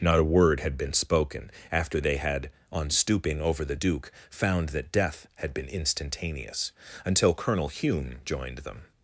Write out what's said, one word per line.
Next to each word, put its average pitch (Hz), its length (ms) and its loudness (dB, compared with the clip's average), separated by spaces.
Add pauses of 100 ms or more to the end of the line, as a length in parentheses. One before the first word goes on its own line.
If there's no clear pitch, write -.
Not 82 140 6
a 80 60 6
word 80 380 6
had 71 180 -2
been 69 140 -4
spoken - 580 0 (200)
after 82 300 0
they 71 160 0
had, 71 320 -4 (220)
on 78 180 -2
stooping 85 500 0
over 80 240 0
the 71 120 -4
duke, 76 400 -2 (160)
found 90 400 0
that 73 240 -6
death 95 420 0
had 73 180 -6
been 67 140 -6
instantaneous, 73 1040 -6 (320)
until 92 300 4
Colonel 85 340 0
Hume 71 560 -2
joined 64 360 -6
them. 64 240 -12 (200)